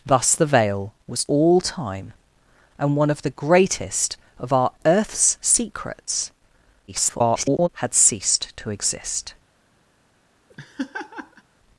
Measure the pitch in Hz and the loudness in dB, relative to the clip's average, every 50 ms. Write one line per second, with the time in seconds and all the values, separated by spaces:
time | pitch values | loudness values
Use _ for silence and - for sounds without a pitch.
0 | _ - 139 123 - - - - 165 143 143 120 110 101 101 98 98 101 _ _ | _ 2 2 2 4 0 2 2 2 4 4 4 4 2 -2 -4 -8 -10 _ _
1 | _ - 120 - - - 147 143 156 170 175 180 - - - 185 143 104 95 98 | _ -10 -8 -6 -2 0 2 4 4 6 4 4 2 -2 -8 -6 -8 -8 -8 -8
2 | 101 110 - _ _ _ _ _ _ _ _ _ _ _ _ - 139 147 143 143 | -10 -14 -18 _ _ _ _ _ _ _ _ _ _ _ _ -4 -2 0 2 2
3 | 151 147 151 - - 143 - - 151 147 175 185 196 185 - - 92 92 - - | 2 2 0 -2 -4 -8 -6 -4 2 4 6 6 6 4 0 -6 -6 -6 -4 -4
4 | - - - _ _ _ _ - 123 120 135 131 127 - _ _ _ - 175 208 | -4 -4 -6 _ _ _ _ -12 -4 0 0 2 2 0 _ _ _ 4 4 4
5 | 214 - - - - - - _ - - - - 233 214 _ - - - - - | 2 -2 -2 0 0 0 0 _ 0 0 0 0 0 -4 _ -10 -10 -10 -12 -12
6 | _ - - - - - _ _ _ _ _ _ _ _ _ _ _ - 95 - | _ -6 -6 -6 -6 -8 _ _ _ _ _ _ _ _ _ _ _ -12 -6 -4
7 | - - - - 117 117 117 - - 135 139 135 175 175 _ - - - - - | -4 -4 0 0 2 2 2 0 0 0 2 2 2 0 _ -4 -6 -2 2 4
8 | - - 123 95 - - - - - - - - - 113 104 101 - - - - | 4 4 2 0 -2 -2 -2 -2 -2 -8 -12 -10 -8 -8 -8 -4 -4 -4 -6 -6
9 | - - - - - - - _ _ _ _ _ _ _ _ _ _ _ _ _ | -8 -8 -8 -8 -8 -10 -20 _ _ _ _ _ _ _ _ _ _ _ _ _
10 | _ _ _ _ _ _ _ _ _ _ _ - - - _ - 269 - - - | _ _ _ _ _ _ _ _ _ _ _ -20 -20 -20 _ -10 -10 -8 -8 -14
11 | 415 - 453 - - _ _ - _ _ _ _ _ _ _ | -14 -12 -14 -18 -18 _ _ -20 _ _ _ _ _ _ _